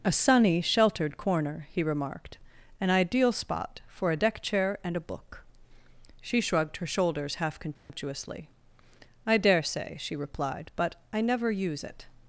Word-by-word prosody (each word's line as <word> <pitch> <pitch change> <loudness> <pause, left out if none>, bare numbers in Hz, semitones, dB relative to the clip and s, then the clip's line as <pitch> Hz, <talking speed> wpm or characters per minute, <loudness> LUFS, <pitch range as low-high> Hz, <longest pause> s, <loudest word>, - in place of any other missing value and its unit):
"A - - +3
sunny, 225 -11 +6
sheltered 180 -7 +3
corner," 155 -5 -2
he 175 - -1
remarked. 145 -3 -5 0.4
"An 190 - 0
ideal 185 +8 +4
spot - - -5
for 185 - -3
a 160 - +1
deck 220 +6 +1
chair 195 -1 0
and 175 -1 -5
a 170 -1 -4
book." - - -13 0.8
She 240 - +1
shrugged 160 -7 0
her 175 - -6
shoulders 150 -3 -1
half 160 -2 -4
contemptuously. 140 -1 -9 0.8
"I 225 0 +5
dare 195 -6 +5
say," - - -4
she 145 - -5
replied, 145 0 -6
"but 170 0 -1 0.2
I 215 - -1
never 235 0 +1
use 185 -8 -3
it." - - -14
175 Hz, 155 wpm, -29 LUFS, 150-205 Hz, 0.8 s, sunny